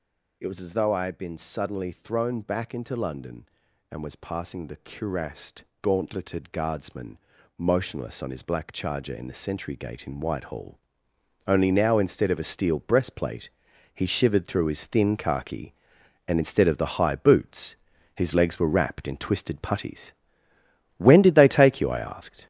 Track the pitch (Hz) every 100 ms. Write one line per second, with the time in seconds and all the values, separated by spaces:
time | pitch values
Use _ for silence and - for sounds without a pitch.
0 | _ _ _ _ 92 92 90 104 107 95
1 | 92 85 90 82 - - 101 101 90 85
2 | - 113 120 120 107 104 113 120 117 120
3 | 95 71 64 58 - _ _ _ _ 80
4 | 76 - - 85 87 92 78 73 - -
5 | 107 92 78 - - - _ _ 101 95
6 | 82 95 - 85 67 90 80 78 - 65
7 | 58 52 _ _ _ - 87 90 92 76
8 | 57 - 67 65 - 82 - - 85 71
9 | 67 58 62 - - 98 - 67 60 58
10 | - 69 80 71 - 57 50 - _ _
11 | _ _ _ _ - 98 95 95 110 113
12 | 95 - 98 80 80 - 92 76 - 120
13 | 131 - 64 58 - _ _ _ _ -
14 | 92 - 120 101 - 92 80 76 - 113
15 | 104 104 - 69 - 52 - _ _ _
16 | _ _ - 82 80 - 87 73 76 -
17 | 82 69 - 107 - - - - _ _
18 | _ - 87 87 87 - 82 90 73 -
19 | - 67 - 101 - 76 - 104 - -
20 | - _ _ _ _ _ _ _ _ _
21 | 98 165 190 151 139 - 139 - 67 60
22 | 57 - - -